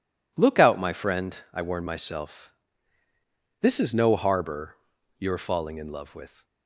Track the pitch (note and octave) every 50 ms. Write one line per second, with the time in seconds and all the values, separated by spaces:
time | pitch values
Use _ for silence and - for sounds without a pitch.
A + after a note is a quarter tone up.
0 | _ _ _ _ _ _ _ - G3 C#4 - - D#3+ B2 G2 F#2+ F#2 F2+ E2+ -
1 | - G2+ F#2 F#2 F#2 F#2+ F2+ - - _ _ F2+ F2 F2 F2+ F2 E2+ E2+ E2 D#2+
2 | - - E2+ D#2 D2 - - - - _ _ _ _ _ _ _ _ _ _ _
3 | _ _ _ _ _ _ _ _ _ _ _ _ - B3 B3+ - A3 A#2 A2+ A2+
4 | A#2 A2+ A2 F#2+ - G2 G2 F#2 E2 D#2+ D2 D2 D#2 D#2 - _ _ _ _ _
5 | _ _ _ _ F#2+ F#2+ F#2 F2 - - F#2 E2+ D#2+ D#2 D#2+ D#2 D#2 D2+ D2 D2
6 | D2 - - D#2+ C#2 - _ _ _ _ _ _ _